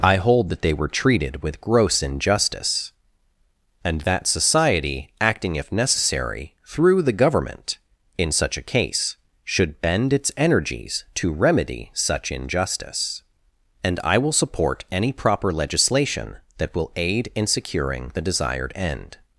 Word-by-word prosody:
I 95 +1 +7
hold 120 +1 +3
that 90 - -6
they 80 -3 +2
were 75 - -2
treated - - +1
with 75 +1 -6
gross 110 -6 +4
injustice; 70 0 0 0.9
and 80 -3 -2
that 75 - -1
society, 80 - +3
acting 110 -7 +1
if 70 0 -8
necessary - - +1
through 185 +4 +4
the 130 - +2
Government, 100 - 0 0.4
in 85 -4 0
such - - +1
a - - -10
case - - 0 0.3
should 75 0 -1
bend 110 +12 +1
its 140 0 +2
energies 145 - 0
to 85 - -1
remedy 60 -4 +1
such - - -1
injustice; 65 0 -3 0.6
and 90 -1 -1
I 100 - +3
will 145 +6 +1
support 155 - 0
any 105 +8 -1
proper 100 -7 0
legislation 120 - +1 0.2
that - - -4
will - - -4
aid 95 +8 -1
in 105 - -1
securing 65 -11 -2
the - - -4
desired 65 +1 -2
end. - - -7
90 Hz, 140 wpm, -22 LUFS, 75-120 Hz, 0.9 s, I